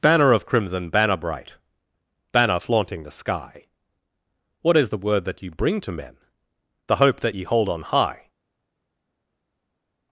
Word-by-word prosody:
Banner 150 -4 +6
of 110 - 0
crimson, 95 -7 -1
banner 105 0 +3
bright, 80 -5 -8 0.7
banner 120 -7 +4
flaunting 100 -4 -1
the 75 - -15
sky! - - -6 1.0
What 170 0 +4
is 145 -8 +4
the 105 - -4
word 100 -1 0
that - - -7
ye 95 - -9
bring 175 - -2
to 100 - -9
men, 75 -6 -11 0.7
the - - +2
hope 140 -2 +4
that 115 -4 -1
ye 95 -1 -8
hold 110 +1 +1
on 85 -2 -5
high? - - 0
105 Hz, 150 wpm, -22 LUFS, 85-120 Hz, 1.0 s, Banner